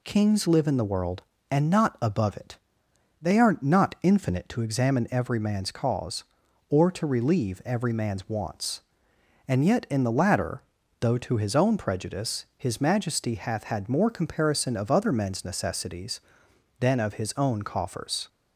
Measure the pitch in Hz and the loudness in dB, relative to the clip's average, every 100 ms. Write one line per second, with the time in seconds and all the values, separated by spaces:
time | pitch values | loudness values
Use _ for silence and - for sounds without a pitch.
0 | - 202 208 208 175 160 151 131 104 95 | 0 2 4 4 4 4 4 0 0 0
1 | 90 92 _ _ _ 143 151 202 220 - | -2 -4 _ _ _ 0 4 4 2 0
2 | 113 104 104 - - - _ _ _ _ | -2 0 -2 -2 -18 -20 _ _ _ _
3 | _ _ 165 208 240 160 139 185 170 - | _ _ 2 6 6 4 2 4 4 2
4 | 175 202 - 90 - - 113 110 131 131 | 2 4 2 -4 -4 -6 -4 0 2 2
5 | 113 127 123 117 107 101 95 - 135 92 | 0 -2 -2 -2 -2 -4 -6 -4 -2 -2
6 | 82 - - _ _ _ _ 147 175 180 | -6 -10 -14 _ _ _ _ 4 4 2
7 | 156 123 123 185 101 92 - 123 123 113 | -2 0 2 2 0 -6 -4 -2 -2 -2
8 | 107 98 - 107 85 - - - _ _ | -2 -4 -6 -6 -6 -8 -10 -10 _ _
9 | _ _ _ _ - 131 156 240 - 139 | _ _ _ _ -2 2 4 2 0 0
10 | 120 117 190 135 80 - _ _ _ _ | 2 2 4 4 0 -8 _ _ _ _
11 | 117 123 - 120 104 123 208 208 - 92 | 0 0 0 -2 2 2 2 0 -2 -4
12 | 98 87 110 - - _ 127 113 143 208 | -6 -8 -6 -8 -12 _ -6 -2 0 0
13 | 175 - 135 107 - 113 - 107 98 139 | -2 -6 -6 -6 -4 -6 -4 -6 -2 0
14 | 226 226 160 - 156 147 - 107 104 156 | 0 0 -6 0 0 0 -2 -4 2 2
15 | 175 120 98 95 92 - 95 - 92 87 | 2 0 -2 -4 -8 -6 -4 -4 -8 -10
16 | 95 - _ _ _ _ _ _ 123 131 | -10 -12 _ _ _ _ _ _ 0 2
17 | 107 - 104 - 139 107 101 98 90 - | -2 -4 -6 -2 0 -2 -4 -6 -6 -8
18 | - - - _ _ | -8 -10 -10 _ _